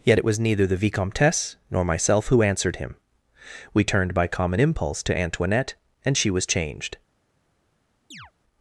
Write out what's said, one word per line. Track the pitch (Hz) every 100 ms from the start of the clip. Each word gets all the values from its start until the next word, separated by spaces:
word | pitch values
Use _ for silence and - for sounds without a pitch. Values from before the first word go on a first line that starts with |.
Yet | - 107
it |
was | 113 104
neither | 113 104 95
the | 92
Vicomtesse | 104 104 95 - 147 - - - _
nor | 92
myself | 87 80 - 104 -
who | 120
answered | 104 95 92 -
him. | 62 - _ _ _ _ - - -
We | 110
turned | 101 101 92
by | 90 87
common | - 90 92
impulse | 147 160 76 76
to | - 82
Antoinette, | 87 - 87 110 135 - _ _
and | 127 139
she | 110
was | 92
changed. | - 95 78 52 - - _ _ _ _ _ _ _ _ _ _ _ - - _ _ _